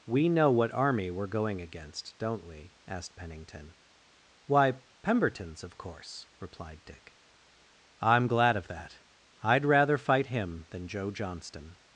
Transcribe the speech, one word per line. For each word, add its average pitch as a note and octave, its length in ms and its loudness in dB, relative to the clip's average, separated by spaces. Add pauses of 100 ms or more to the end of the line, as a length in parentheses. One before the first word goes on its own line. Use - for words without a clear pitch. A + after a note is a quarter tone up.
"We C#3 240 2
know D#3+ 220 4
what A#2 220 4
army A2+ 380 0
we're F#2+ 160 -4
going G#2 340 -2
against, E2 560 -14
don't A2 280 -6
we?" D#2+ 280 -16 (140)
asked F#2+ 280 -10
Pennington. D#2 580 -14 (720)
"Why, C#3 280 4 (280)
Pemberton's, B2+ 640 -2
of F2+ 140 -16
course," - 500 -16 (120)
replied D#2+ 460 -14
Dick. - 300 -20 (840)
"I'm A#2+ 280 4
glad A#2 300 4
of F#2 100 -6
that. D#2+ 320 -14 (440)
I'd B2+ 220 4
rather C#3+ 320 6
fight C3+ 300 2
him F2+ 440 -4
than F2+ 160 -10
Joe G2 240 -4
Johnston." F2+ 680 -10 (180)